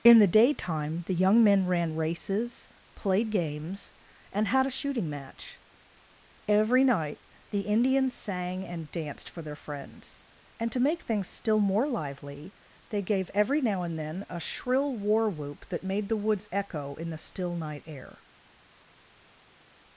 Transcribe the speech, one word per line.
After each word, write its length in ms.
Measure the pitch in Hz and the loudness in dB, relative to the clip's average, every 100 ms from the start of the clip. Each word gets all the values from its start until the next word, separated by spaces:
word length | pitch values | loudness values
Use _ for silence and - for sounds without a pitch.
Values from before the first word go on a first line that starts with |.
In 140 | 233 233 | 10 8
the 100 | 196 | 8
daytime 760 | 214 254 262 - 156 151 165 | 6 4 2 -4 -4 -2 -4
the 80 | 170 | -2
young 300 | 175 185 226 | 2 4 6
men 240 | 214 196 180 | 6 4 2
ran 260 | 175 165 | 0 0
races, 720 | 156 160 170 - 196 240 - - - - | -2 -2 -2 -2 -2 -2 -6 -10 -20 -20
played 340 | - 202 190 220 | -6 0 0 2
games, 640 | 208 160 151 156 196 - - - - - | 0 -2 -4 -6 -6 -8 -12 -20 -20 -6
and 140 | 202 202 | -2 2
had 180 | 262 | 2
a 120 | 262 - | 0 -2
shooting 340 | 277 254 165 | -2 -2 -2
match. 500 | 147 135 - - - - - - - - - - - - | -6 -10 -12 -12 -14 -20 -20 -20 -20 -20 -20 -20 -10 2
Every 360 | 208 214 254 | 2 4 4
night 360 | 269 190 151 - - - - | 4 2 -2 -8 -16 -20 -4
the 100 | 202 | -4
Indians 540 | 208 214 254 269 262 | 2 2 4 2 0
sang 500 | - - 180 180 185 | -2 -4 -2 -2 -4
and 240 | 190 170 156 | -4 -6 -4
danced 400 | 170 151 - - | -4 -4 -6 -8
for 140 | - | -8
their 120 | 151 | -8
friends; 640 | 147 - 143 123 - - - - - - - | -8 -8 -8 -8 -14 -16 -16 -20 -20 -20 -4
and 120 | 233 | -2
to 80 | 254 | 2
make 240 | 262 339 | 2 0
things 240 | - 214 185 | -2 -2 -2
still 320 | - - 214 | -4 0 2
more 280 | 202 196 294 | 4 2 0
lively 680 | 220 143 139 143 139 160 - - - - | 0 -4 -6 -10 -10 -12 -16 -20 -20 -6
they 140 | 208 | -4
gave 260 | 185 196 185 | 0 0 2
every 260 | 202 208 302 | 0 2 2
now 220 | 254 190 | 2 0
and 160 | 175 160 | -2 -4
then 260 | 151 175 - | -4 -6 -6
a 120 | 170 | -6
shrill 580 | - - 247 254 285 233 | -6 -6 0 0 0 -2
war 320 | 202 220 220 | 0 2 2
whoop 380 | 156 143 147 - | -2 -8 -8 -6
that 140 | 175 | -4
made 260 | 185 196 202 | -2 -2 0
the 80 | 220 | -2
woods 300 | 208 208 - | 0 -2 -2
echo 440 | 202 190 151 139 | -6 -4 -6 -6
in 160 | - 170 | -6 -6
the 80 | 160 | -4
still 360 | - - 180 | -6 -4 -4
night 280 | 175 156 147 | -4 -6 -8
air. 360 | - 143 - - - - - - - - - - - - - - - - - - - | -10 -12 -12 -18 -20 -20 -20 -20 -20 -20 -20 -20 -20 -20 -20 -20 -20 -20 -20 -20 -20